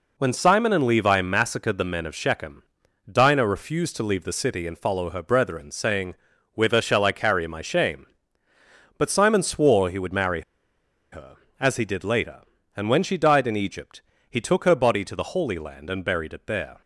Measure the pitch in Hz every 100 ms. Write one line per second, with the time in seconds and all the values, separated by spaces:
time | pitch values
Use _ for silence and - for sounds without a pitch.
0 | _ _ 135 123 180 202 233 190 123 117
1 | 101 98 92 101 117 - 113 95 90 85
2 | 78 - 139 117 78 71 _ _ _ _
3 | - 98 135 143 110 95 - 160 170 -
4 | 110 95 90 - 131 92 85 85 110 95
5 | 87 90 82 127 101 82 73 - 117 101
6 | 92 90 _ _ _ - 110 117 - 113
7 | 101 - 113 92 82 80 - 175 123 71
8 | - _ _ _ _ _ _ - _ _
9 | 147 - 208 214 - - 147 104 92 95
10 | 92 98 95 85 - _ _ _ _ _
11 | _ - 67 71 _ _ 135 127 101 98
12 | 92 117 76 65 _ _ _ - 104 139
13 | 196 185 156 147 123 107 101 - - -
14 | _ _ _ 120 - 180 180 156 120 101
15 | 95 90 85 185 147 87 76 69 78 95
16 | 90 87 78 85 - 104 73 -